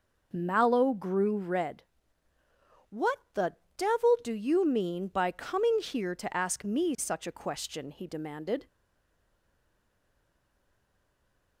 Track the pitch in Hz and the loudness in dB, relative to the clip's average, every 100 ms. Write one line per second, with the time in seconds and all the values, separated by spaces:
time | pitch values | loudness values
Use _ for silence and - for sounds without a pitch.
0 | _ _ _ 175 175 202 233 240 269 214 | _ _ _ -6 0 4 4 6 4 2
1 | 185 190 202 208 175 180 156 139 _ _ | 0 2 2 0 -2 -2 -2 -6 _ _
2 | _ _ _ _ _ _ _ _ _ 208 | _ _ _ _ _ _ _ _ _ -2
3 | 392 554 _ - 170 - _ - 392 466 | -2 -2 _ -2 -2 -4 _ -4 0 4
4 | 466 466 240 220 220 349 339 240 180 175 | 6 4 2 -4 2 2 4 2 0 -2
5 | 190 196 180 - - 370 466 453 - 254 | -2 0 0 -2 -4 0 2 2 0 -4
6 | 185 180 202 180 185 - 202 233 349 277 | -2 -4 -4 -2 -2 -4 -2 0 0 -2
7 | - 170 175 - - 143 - 156 139 - | -4 -4 -6 -8 -8 -6 -8 -8 -10 -12
8 | 180 160 151 147 156 269 - _ _ _ | -10 -8 -8 -8 -4 -4 -4 _ _ _
9 | _ _ _ _ _ _ _ _ _ _ | _ _ _ _ _ _ _ _ _ _
10 | _ _ _ _ _ _ _ _ _ _ | _ _ _ _ _ _ _ _ _ _
11 | _ _ _ _ _ _ | _ _ _ _ _ _